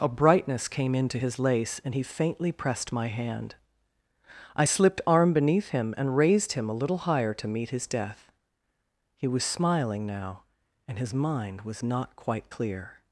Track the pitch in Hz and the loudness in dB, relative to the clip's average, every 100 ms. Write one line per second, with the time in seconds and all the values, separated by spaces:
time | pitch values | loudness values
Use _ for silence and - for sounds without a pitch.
0 | 147 120 151 180 - 127 - - 131 131 | -2 4 6 6 4 -4 -4 -2 0 2
1 | 127 123 127 123 131 120 110 - 139 131 | 0 0 -2 0 2 2 0 -6 -4 -4
2 | 127 - 165 - 175 - 139 120 - 120 | -6 -2 -2 0 -4 -2 -4 -4 -4 -4
3 | 113 110 120 113 113 - _ _ _ _ | -2 -4 -4 -6 -8 -14 _ _ _ _
4 | _ _ _ - - - 151 - 190 - | _ _ _ -20 -10 0 0 4 4 4
5 | - 165 175 156 143 185 - 131 113 - | 4 6 6 4 4 2 0 -2 -2 -2
6 | 135 131 160 208 - 135 110 113 147 180 | 0 4 4 4 2 -4 -4 -2 -2 -2
7 | 175 147 110 104 107 110 117 127 - 123 | 0 0 0 -2 -4 -4 -4 -6 -4 -4
8 | 101 104 _ _ _ _ _ _ _ _ | -4 -10 _ _ _ _ _ _ _ _
9 | _ _ 135 127 - - 175 170 120 104 | _ _ -2 -2 -2 -2 0 2 0 -2
10 | 104 101 95 92 _ _ _ _ - 107 | -4 -6 -8 -10 _ _ _ _ -12 -6
11 | 123 131 151 143 104 95 107 110 120 123 | -4 -2 -2 -2 -6 -8 -10 -6 -4 -4
12 | - - - 110 - - 113 95 92 - | -6 -8 -6 -6 -8 -6 -4 -4 -10 -20
13 | _ | _